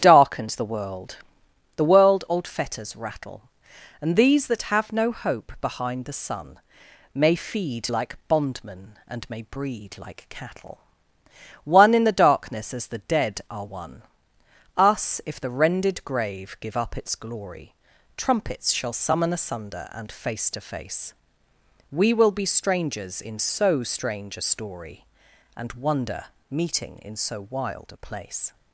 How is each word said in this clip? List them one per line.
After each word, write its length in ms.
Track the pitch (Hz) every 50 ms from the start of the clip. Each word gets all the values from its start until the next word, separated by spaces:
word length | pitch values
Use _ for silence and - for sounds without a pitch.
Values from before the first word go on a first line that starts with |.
Darkens 540 | - 180 165 147 139 - - - 113 110 -
the 100 | - 117
world: 520 | 104 113 107 101 98 95 92 92 - - - - _ _ _ _ _ _ _ _ _ _
the 100 | - 156
world 400 | 156 185 196 196 196 196 185 -
old 200 | - 170 175 175
fetters 500 | - - - 143 - - - 107 - -
rattle; 460 | 117 113 107 - - - 101 98 101 _ - _ _ _ _ - - - - - -
And 160 | 147 160 170
these 300 | 190 240 269 285 294 269
that 260 | - 233 - - -
have 220 | 208 214 214 - 214
no 180 | 220 226 240
hope 400 | 220 - - 190 135 110 - - - -
behind 460 | - 131 - - 123 123 123 127 123
the 60 | -
sun 460 | 110 - - - 117 95 80 69 64 - _ _ _ - - - - - _ _ _
May 200 | 131 147 160 170
feed 560 | 170 - - - 214 190 147 120 117 - -
like 260 | 117 113 123 _ - - _ _
bondmen 680 | 160 156 147 135 123 - - 110 95 90 98 107 104 - _ -
and 180 | 120 120 - -
may 140 | 120 113
breed 540 | 113 _ - 135 143 139 123 107 104 98 - -
like 300 | 90 98 - - - _
cattle, 520 | - - 127 117 - - - - - _ _ _ _ _ _ _ _ _ _ _ _ - - - - - _
One 320 | 147 160 190 202 220 233
in 80 | 226 226
the 80 | 226
darkness 640 | 190 - 180 151 135 - - - 120 107 107 - -
as 120 | 123 -
the 140 | - 123 107
dead 400 | _ - 165 151 131 110 98 - - _
are 160 | - 104 101
one; 400 | 98 101 92 85 76 64 - - _ _ _ _ _ _ _ _ _ _ _ _ _ _
Us 460 | - 190 202 214 - - - - - -
if 140 | 160 - -
the 100 | - 127
rended 540 | 123 131 156 165 180 185 190 196 185 - _
grave 540 | - 135 123 113 104 98 95 95 - - _
give 160 | - 110 -
up 220 | 120 117 - -
its 180 | - - - -
glory 560 | _ - 113 120 110 101 90 - - 143 - _ _ _ _ _ _ _ _ _
Trumpets 560 | - - - 247 220 - - - - - - -
shall 180 | - - 120
summon 400 | 120 - - - 160 170 170 170
asunder 560 | 175 170 - - 127 113 107 101 90 87 85 - -
and 180 | 113 110 104
face 380 | - - - 127 113 104 - -
to 120 | - 104
face: 520 | - - - 85 - 95 - - - - _ _ _ _ _ _ _ _ _ _ _ _ _ _ _ _
We 240 | 139 151 196 226 233
will 180 | 214 226 214
be 140 | 190 208 196
strangers 760 | 180 - - - 202 185 180 170 147 - 107 98 92 92 -
in 180 | - 113 110 104
so 440 | - - - - 208 196 165 135 120
strange 520 | - - - - 120 107 101 101 101 -
a 60 | 92
story 640 | - - - - 113 101 92 87 85 78 71 - _ _ _ _ _ _ _ _ _ _ _
And 160 | - 117 117
wonder, 540 | - 123 127 151 151 139 123 110 87 80 - - _ _ _ _
meeting 480 | 131 151 175 165 - - - - - -
in 140 | - 101 107
so 320 | - - - 117 104 101 107
wild 440 | 127 135 131 107 - - - - -
a 40 |
place. 540 | _ - - - 101 92 - - - - - _ _ _ _